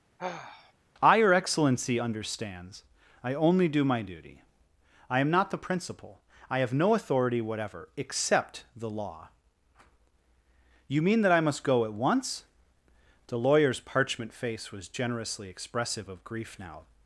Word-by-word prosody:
I - - +9
your 215 -5 +7
excellency 135 -9 +2
understands 105 -4 -7 0.4
I 125 +1 -3
only 170 +4 +4
do 145 -1 +2
my 125 -5 +1
duty. 75 -7 -16 0.7
I 125 - +2
am 145 +3 +2
not 190 +2 +3
the 180 - -4
principal. 170 - -8 0.3
I 130 0 -1
have 130 -1 -1
no 185 +11 +4
authority 125 - 0
whatever 110 -2 -7
except - - -1
the 115 0 -8
law." 100 -7 -10 1.6
"You 150 +3 0
mean 215 +5 +4
that 195 -4 +5
I 170 - +7
must 150 -2 -1
go 125 -5 +3
at 110 - -7
once?" 240 - -1 0.8
The 120 - -6
lawyer's 135 +1 +4
parchment 130 -4 -2
face 115 -3 -7
was 100 -4 -13
generously 115 -5 -5
expressive 115 0 -5
of 95 -2 -16
grief 115 -1 -10
now. - - -16
125 Hz, 140 wpm, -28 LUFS, 110-155 Hz, 1.6 s, I